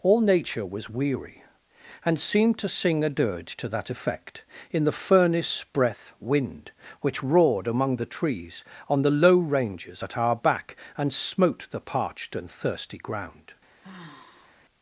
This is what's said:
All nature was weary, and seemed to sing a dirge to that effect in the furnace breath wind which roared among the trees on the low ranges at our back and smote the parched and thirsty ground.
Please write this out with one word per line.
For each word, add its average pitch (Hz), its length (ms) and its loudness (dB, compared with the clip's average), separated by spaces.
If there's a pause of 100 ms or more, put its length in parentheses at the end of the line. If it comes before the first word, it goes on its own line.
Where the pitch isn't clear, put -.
All 202 160 6
nature 185 460 2
was 98 240 -8
weary, 117 540 -4 (600)
and 165 160 2
seemed 220 400 2
to 202 100 -4
sing 160 340 0
a 156 60 0
dirge 104 480 -2
to 117 120 -6
that 101 200 -4
effect - 540 -6 (280)
in 160 120 0
the 147 80 4
furnace 170 720 2 (100)
breath 123 460 0
wind 117 520 -2 (300)
which - 200 -2
roared 131 460 4
among 127 300 0
the 113 100 -4
trees 95 560 -6 (260)
on 139 140 2
the 147 80 4
low 175 260 8
ranges 123 680 -2
at - 160 -8
our 117 200 2
back - 400 0 (200)
and 143 160 -2
smote - 580 0
the - 100 -8
parched - 540 -6
and 87 140 -8
thirsty - 480 -6
ground. 95 580 -12 (1300)